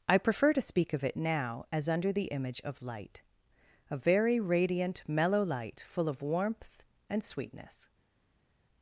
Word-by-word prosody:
I 185 - +8
prefer 225 +9 +4
to 270 - +2
speak 175 -8 +1
of 145 -2 -2
it 130 - -1
now 150 -8 -2
as 155 0 0
under 175 +4 +1
the 200 0 -1
image 130 -5 -5
of 145 -2 -8
light 115 -6 -11 0.7
a 145 - -4
very 210 - +4
radiant 180 -1 +1
mellow 170 +7 +3
light 125 - -5
full 170 -2 -2
of 140 -4 -4
warmth 185 +10 -3 0.2
and 210 +2 -1
sweetness. - - -5
170 Hz, 155 wpm, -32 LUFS, 145-195 Hz, 0.7 s, I